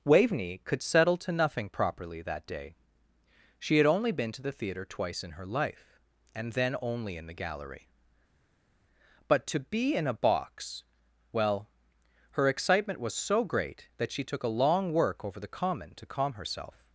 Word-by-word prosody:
Waveney 150 - +6
could 140 -2 -2
settle 165 +4 +6
to 180 +1 -5
nothing 150 - +1
properly 85 -3 -3
that - - -6
day; 70 - -9 0.8
she 155 - +3
had 150 - +8
only 195 +11 +5
been 115 - -2
to 130 - -11
the 140 +1 -3
theatre 95 -8 -6
twice 95 - -5
in - - -11
her - - -12
life, - - -4 0.3
and 115 +1 -6
then 125 +1 +2
only 120 -7 -4
in 80 0 -12
the 80 - -12
gallery. 75 -5 -8 1.4
But - - +5
to 155 - 0
be 230 - 0
in 155 -6 0
a 125 - +1
box! 110 - 0 0.5
well, 105 -1 +1 0.6
her 140 - +3
excitement 190 +8 +3
was 115 -4 -4
so 210 +4 +2
great - - -3
that - - -2
she 140 - -3
took 140 0 -6
a 115 -2 -1
long 165 +8 +3
work 165 -8 +2
over 100 0 -7
the 105 - -9
Common 180 - -4
to - - -15
calm 140 0 -1
herself. 80 - -8
130 Hz, 175 wpm, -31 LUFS, 100-165 Hz, 1.4 s, had